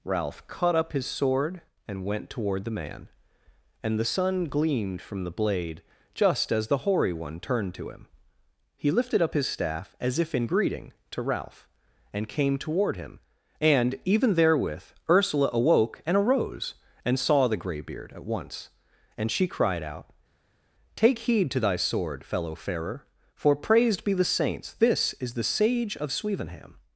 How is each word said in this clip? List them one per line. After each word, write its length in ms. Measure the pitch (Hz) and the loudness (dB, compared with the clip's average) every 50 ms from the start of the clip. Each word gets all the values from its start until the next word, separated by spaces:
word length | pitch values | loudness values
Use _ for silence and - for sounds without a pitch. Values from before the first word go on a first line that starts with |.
| _ | _
Ralph 440 | 92 95 87 80 76 - - - | -2 -2 0 0 -4 -6 -10 -16
caught 280 | - - - 175 175 170 | -16 -4 0 2 2 2
up 180 | 160 160 - - | 2 0 0 -2
his 120 | 139 127 | -4 -4
sword 560 | - - - 143 135 131 131 143 165 185 170 _ _ _ _ _ | -4 -2 0 2 2 2 2 0 -2 -4 -10 _ _ _ _ _
and 180 | - 101 95 92 | -8 -6 -4 -2
went 240 | 98 104 107 - - | -2 -2 -2 -4 -6
toward 360 | - 123 107 101 95 95 98 | -6 -4 -2 0 0 -2 -2
the 60 | 113 | -4
man, 380 | 113 92 78 67 - 55 - - - _ _ _ _ _ _ - _ _ _ _ _ _ - | -4 -4 -4 -6 -8 -10 -14 -16 -20 _ _ _ _ _ _ -20 _ _ _ _ _ _ -2
and 160 | 113 110 107 | 0 0 2
the 60 | 117 | 0
sun 400 | - - 190 185 185 185 185 175 | 0 0 0 0 0 0 0 -2
gleamed 560 | 143 123 147 156 160 147 120 104 95 95 90 | 0 0 0 2 2 2 0 0 -2 -4 -6
from 220 | - - 107 95 92 | -8 -6 -6 -4 -4
the 80 | 87 | -4
blade 520 | 85 - 107 104 101 92 85 82 80 - _ _ _ _ _ _ _ | -2 0 0 0 0 0 -2 -4 -8 -10 _ _ _ _ _ _ _
just 380 | - 208 190 143 - - - | 2 2 2 2 2 -2 0
as 160 | 113 110 110 | 0 0 2
the 120 | - 143 131 | 0 -2 0
hoary 340 | - 202 196 170 123 95 87 | 2 0 2 2 2 0 0
one 260 | 82 82 73 78 87 | -2 -6 -6 -8 -10
turned 360 | - - 127 117 101 92 87 | -4 -2 -2 0 0 -2 -4
to 160 | - 82 64 | -6 -8 -8
him; 160 | 55 50 55 - - - _ _ _ _ _ _ _ _ _ _ _ | -10 -12 -18 -20 -20 -20 _ _ _ _ _ _ _ _ _ _ _
he 140 | _ - 143 | _ 0 2
lifted 320 | 160 220 - - - 202 | 2 2 0 2 2 2
up 140 | 170 156 - | 2 2 0
his 120 | 147 131 | -2 -2
staff 480 | - - - 95 80 78 80 - - _ _ | -2 -4 -2 -2 -2 -2 -4 -8 -10 _ _
as 180 | - 131 123 | -4 -2 0
if 160 | 151 160 - - | 0 -2 0 0
in 140 | 127 120 | -2 0
greeting 440 | 110 156 208 208 135 87 65 53 - _ _ _ _ | 2 0 0 0 0 -2 -4 -8 -14 _ _ _ _
to 100 | - - | -8 -4
Ralph, 480 | 120 135 123 90 - - - - - _ _ _ _ _ _ _ _ _ | -2 -2 -2 -2 -4 -10 -14 -20 -20 _ _ _ _ _ _ _ _ _
and 160 | - 104 107 | -4 -4 -4
came 300 | - - - 139 139 139 | -2 0 0 2 2 2
toward 400 | 135 - 156 156 180 208 180 117 | 0 -2 -2 0 0 0 0 -2
him, 220 | 92 78 60 52 - _ _ _ _ _ _ _ _ | -4 -8 -10 -12 -18 _ _ _ _ _ _ _ _
and 380 | - 156 147 127 120 123 123 - - | 4 4 6 6 4 2 0 -2 0
even 280 | 185 202 220 262 233 185 | 2 2 4 4 4 4
therewith 520 | 160 165 160 160 139 101 82 76 80 - - _ - _ | 4 6 6 4 4 2 -2 -4 -6 -10 -18 _ -10 _
Ursula 440 | - 170 196 196 - - 143 139 - - | 4 4 4 4 2 2 2 2 2 2
awoke 480 | 117 120 156 170 127 220 - - - - | 2 4 6 6 6 4 2 -2 -8 -4
and 140 | 160 180 | 0 2
arose, 560 | 202 202 220 269 247 101 73 58 - - - - _ _ _ _ _ _ | 2 4 4 2 2 0 -2 -4 -8 -10 -10 -10 _ _ _ _ _ _
and 140 | 120 127 127 | 0 0 0
saw 280 | - - 147 143 131 | 2 2 4 4 4
the 140 | 120 110 90 | 2 0 -2
greybeard 500 | 92 92 80 76 76 - - 58 55 - - | -2 -4 -4 -4 -6 -8 -8 -10 -10 -12 -14
at 120 | 90 76 | -12 -6
once; 440 | 101 113 95 69 - - - - - _ _ _ _ _ _ _ _ _ | -4 -4 -4 -6 -8 -12 -16 -16 -18 _ _ _ _ _ _ _ _ _
and 140 | - 110 117 | -6 -4 -4
she 180 | - - 190 | 0 0 -2
cried 360 | 180 - - 123 98 90 85 78 | -2 0 0 0 0 0 -2 -4
out: 260 | 76 73 82 - - - _ _ _ _ _ _ _ _ _ _ _ _ _ _ _ _ | -8 -10 -12 -14 -18 -20 _ _ _ _ _ _ _ _ _ _ _ _ _ _ _ _
"Take 260 | - 220 247 254 220 | 2 4 4 4 2
heed 300 | - - 233 214 185 139 | 0 2 2 4 2 2
to 100 | - 135 | 0 0
thy 160 | 107 101 92 | 2 2 0
sword, 480 | 90 - - - 104 90 80 71 65 - | 0 -2 -2 -2 -2 -2 -2 -4 -8 -6
fellow 300 | - - 92 82 82 80 | -4 -4 -2 -2 -4 -6
farer, 500 | - - - 90 82 82 90 117 139 _ _ _ _ _ _ _ | -6 -6 -4 -4 -4 -4 -6 -6 -8 _ _ _ _ _ _ _
for, 220 | _ - 147 143 | _ 2 2 2
praised 480 | 143 - - 220 233 247 233 202 - - | 2 2 4 4 4 6 4 0 0 0
be 80 | 208 | -2
the 140 | 196 180 180 | 2 2 0
saints, 480 | - - - 147 113 85 - - - - | 0 2 0 0 0 -2 -4 -8 -16 0
this 400 | - 220 247 180 - - - - | 2 2 4 4 0 -2 -4 -4
is 200 | _ 131 120 120 | _ -8 -6 -4
the 100 | 120 113 | -4 -4
Sage 520 | - - - 208 233 247 240 240 208 - | -2 0 2 2 2 2 0 -2 -4 -4
of 160 | - 156 139 | -6 -4 -4
Swevenham!" 640 | - - - 214 208 143 98 82 82 80 - - - - _ _ _ | -4 -4 -2 -2 -2 -2 -4 -8 -8 -12 -14 -18 -20 -20 _ _ _